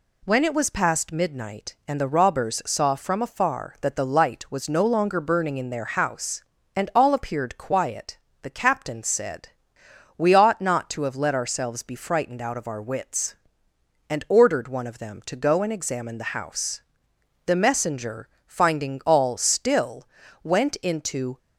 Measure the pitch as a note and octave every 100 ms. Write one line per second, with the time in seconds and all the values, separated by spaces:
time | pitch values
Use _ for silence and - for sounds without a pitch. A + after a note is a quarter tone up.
0 | _ _ - A3+ D#4+ D4 C#4+ G3 F3 D#3+
1 | - D#3+ F3 C3+ G#2+ G#2+ - _ - C#3+
2 | C3+ D#3 F#3+ D3 A2+ - - - C#3+ C3+
3 | - F#3+ A#3 - F3+ B2 - - C#3 -
4 | C3+ C#3+ D3+ - - C3+ - D#3 G#3+ A3+
5 | G#3 F3 D3+ E3+ D#3 C3+ B2+ A#2+ G#2+ -
6 | D3 A2+ - - _ _ _ - G3 A#3
7 | C#4 C#4 - D#3 B2+ - - F#3+ D3+ G#2
8 | - - _ _ C3+ - B3 C4 - A2+
9 | - - G#2 E2 - _ _ _ - -
10 | _ - F3 F#3+ A3 - F#3+ E3+ - -
11 | C#3 C3 D3 C3+ A#2+ - B2 A#2 - B2
12 | - E3 - A#2+ A#2 A#2+ A#2 G#2+ G#2+ C3
13 | - - - - _ _ _ _ _ _
14 | _ D3+ - G#3 A#3+ D3 A#2+ B2+ A#2+ A2+
15 | A2 G2 - C3 D3 E3+ G#3 G#3+ - B2
16 | A#2 A2+ A2+ A#2+ D#2 - - - _ _
17 | _ _ _ _ - F3+ A3 C#4 F3 C3+
18 | A#2+ A2+ - _ _ - E3+ D#3 C#3 C3+
19 | - D#3 C3 A2 - - B3 C#4 B2 B2
20 | _ _ - - D#3 F#3 C#4+ - F3+ D#3+
21 | - C#3 B2+ B2+ _